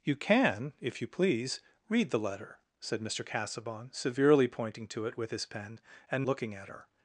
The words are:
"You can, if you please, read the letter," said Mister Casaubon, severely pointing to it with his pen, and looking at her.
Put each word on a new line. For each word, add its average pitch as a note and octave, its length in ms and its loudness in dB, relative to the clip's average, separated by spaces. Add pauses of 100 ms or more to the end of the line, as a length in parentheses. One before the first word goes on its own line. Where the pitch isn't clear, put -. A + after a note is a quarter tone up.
"You C#3+ 120 0
can, D3 640 2
if C3 180 -6
you A#2+ 80 -6
please, C#3 520 0 (280)
read G#3+ 220 2
the B2 80 2
letter," G2+ 400 -4 (220)
said A2 240 -4
Mister A2 200 -6
Casaubon, A2+ 720 -8
severely C3+ 540 6
pointing A2+ 400 -6
to A2 180 -6
it B2 100 -6
with A2+ 140 -6
his A2 160 -6
pen, G#2+ 340 -12 (300)
and C3+ 160 -2
looking B2 280 -2
at G2 140 -14
her. - 180 -16 (180)